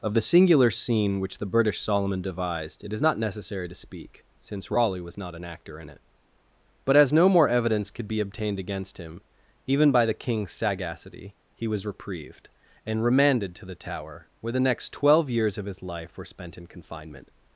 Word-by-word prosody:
Of 110 0 -3
the 115 - +4
singular 170 - +6
scene 105 -2 0
which 95 0 -5
the - - -6
British 110 +1 +1
Solomon 100 -2 -1
devised 90 -4 -5
it 105 - -10
is 110 - -3
not 155 -7 +3
necessary 100 -4 -5
to 90 - -13
speak, - - -13
since 100 -2 -10
Raleigh 110 -6 +1
was 85 -1 -11
not 90 -4 -9
an 85 +1 -10
actor 80 -2 -12
in 75 -3 -14
it. 70 - -20 0.8
But 135 +2 +5
as 145 -1 +7
no 170 +4 +7
more 170 -6 +6
evidence 110 -4 0
could 110 0 -9
be 110 0 -3
obtained 105 0 -3
against 95 0 -7
him, 85 -1 -12 0.5
even 145 +2 +4
by 120 -3 +4
the 110 - 0
King's 110 -6 -4
sagacity, 95 -1 -5 0.2
he 115 - -6
was 105 -2 -3
reprieved, 95 -5 -10 0.3
and 110 +1 -3
remanded 125 -6 +3
to - - -13
the 95 0 -10
Tower, - - -10
where 115 +1 -6
the 130 - 0
next 130 -1 0
twelve 150 +1 +4
years 110 -4 0
of 100 - -7
his 95 -2 -9
life 85 -2 -9
were 95 - -9
spent 90 -2 -12
in 85 - -13
confinement. 80 -3 -14
105 Hz, 200 wpm, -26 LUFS, 90-115 Hz, 0.8 s, as